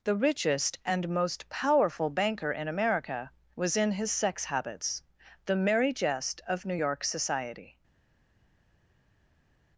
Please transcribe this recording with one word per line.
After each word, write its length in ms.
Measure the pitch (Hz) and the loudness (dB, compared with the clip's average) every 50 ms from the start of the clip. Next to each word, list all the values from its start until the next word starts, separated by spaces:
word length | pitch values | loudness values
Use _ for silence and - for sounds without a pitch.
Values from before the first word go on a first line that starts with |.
| _ | _
The 120 | 208 208 | 0 2
richest 640 | 202 240 302 294 - - 160 139 143 - - - - _ | 4 4 2 2 2 2 2 2 2 0 -4 -4 -4 _
and 240 | 180 185 185 175 | -2 0 0 0
most 400 | 170 175 180 180 180 - - - | 0 0 0 0 0 -2 -8 -10
powerful 600 | _ - - - 277 302 294 220 170 - - 160 151 | _ -6 -2 2 6 6 6 6 4 2 0 -2 0
banker 440 | 143 180 202 214 220 208 160 151 - | 0 0 0 0 0 -2 -2 -4 -2
in 140 | - 156 | -2 -4
America 640 | 156 156 190 220 233 202 165 - - 135 120 127 - - _ _ _ _ | -4 -2 0 2 2 2 0 -2 -4 -6 -6 -6 -8 -16 _ _ _ _
was 220 | - 180 180 - | -2 -2 0 2
in 140 | 214 214 214 | 2 2 2
his 200 | 196 190 220 214 | 0 -2 -2 -2
sex 340 | - - 220 190 175 - - | -2 0 0 0 0 -2 -6
habits 580 | - 143 131 - 120 107 90 - - - - - _ _ _ - - - _ _ | -2 -2 -2 -2 -4 -8 -6 -6 -6 -6 -6 -10 _ _ _ -20 -20 -20 _ _
the 100 | - 190 | 0 0
merry 380 | 190 190 196 214 226 254 285 262 | 2 4 4 4 4 4 2 0
jest 480 | - 190 151 139 131 131 - - - - | 0 0 0 0 0 -4 -6 -8 -8 -4
of 180 | - 185 180 - | -4 -4 -4 -2
New 120 | 190 180 | -4 -2
York 280 | 170 151 143 143 - - | 0 0 0 0 -2 -4
society. 760 | - - 156 - - 147 135 127 120 117 107 90 - _ _ _ _ _ _ _ _ _ _ _ _ _ _ _ _ _ _ _ _ _ _ _ _ _ _ _ _ _ _ _ _ _ _ _ _ _ _ _ _ _ | -4 -4 -4 -2 -2 -2 -4 -4 -6 -10 -14 -18 -20 _ _ _ _ _ _ _ _ _ _ _ _ _ _ _ _ _ _ _ _ _ _ _ _ _ _ _ _ _ _ _ _ _ _ _ _ _ _ _ _ _